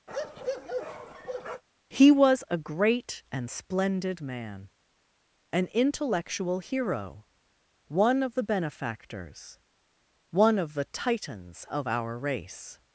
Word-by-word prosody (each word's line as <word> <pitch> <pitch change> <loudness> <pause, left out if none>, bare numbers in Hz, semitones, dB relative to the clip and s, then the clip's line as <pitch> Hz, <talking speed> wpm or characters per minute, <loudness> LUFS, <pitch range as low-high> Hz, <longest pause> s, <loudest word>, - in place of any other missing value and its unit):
He 275 +1 +10
was 275 -3 +7
a 175 - -1
great 205 +10 0
and 125 -3 -5
splendid 185 +2 -2
man, 110 -8 -10 0.8
an 180 +1 +1
intellectual 210 - 0
hero, 180 - -4 0.6
one 225 - +3
of 255 -3 -4
the 255 - 0
benefactors, 120 - -6 0.7
one 215 +4 +6
of 160 -5 -3
the 140 -1 -3
Titans 100 - -5
of 145 -2 -4
our 115 0 -3
race. 130 -8 -7
175 Hz, 95 wpm, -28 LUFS, -, 0.8 s, He